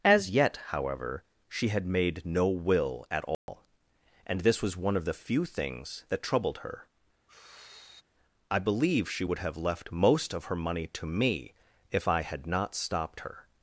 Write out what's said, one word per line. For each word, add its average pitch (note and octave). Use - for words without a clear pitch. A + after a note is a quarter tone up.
As G2+
yet, B2+
however, C2+
she -
had G#2
made F2+
no F2
will E2
at D2+
all, -
and F#2
this A2
was F#2+
one F#2+
of E2
the E2
few C#3+
things C2+
that -
troubled G2
her. -
I G2
believe A2
she -
would F2
have D#2+
left E2
most G2+
of E2+
her F2+
money E2
to -
me E2+
if -
I E2
had D2
not F2+
stopped -
her. -